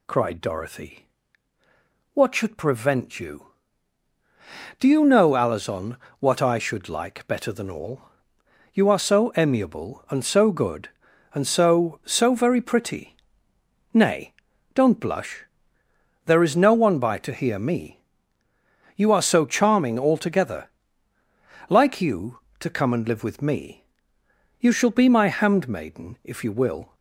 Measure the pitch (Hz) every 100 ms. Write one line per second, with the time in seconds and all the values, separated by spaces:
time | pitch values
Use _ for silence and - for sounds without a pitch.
0 | - 139 98 82 110 80 80 - 76 -
1 | _ _ _ _ _ _ _ _ _ _
2 | _ - 269 - 220 - 156 117 127 131
3 | - - 82 71 - _ _ _ _ _
4 | _ _ _ _ - - - - 262 302
5 | 294 247 165 131 120 110 - 98 101 127
6 | - _ 135 127 131 117 - 110 - 80
7 | 87 - - 113 - 95 95 82 87 135
8 | _ _ _ _ _ _ _ - 196 202
9 | - 202 233 - 156 120 90 76 90 -
10 | _ 135 - 196 220 156 104 76 - _
11 | _ _ _ 147 135 - 170 170 170 -
12 | - - 233 247 240 247 240 233 233 -
13 | - _ _ _ _ _ _ _ _ 226
14 | 165 73 - _ _ _ _ - 262 202
15 | 101 78 - - - _ _ _ _ _
16 | _ _ - 165 170 151 196 226 226 160
17 | 120 104 - - 131 101 120 165 76 _
18 | _ _ _ _ _ _ _ _ _ -
19 | 214 196 - 175 147 - 208 214 131 113
20 | 143 156 175 175 180 78 - _ _ _
21 | _ _ _ _ _ - - 202 277 -
22 | 170 92 107 - _ _ 165 - 131 120
23 | 113 110 113 - 143 113 69 - _ _
24 | _ _ _ _ _ _ 240 226 240 -
25 | 254 240 202 - 208 196 120 92 78 -
26 | 90 117 - 131 117 104 123 78 - _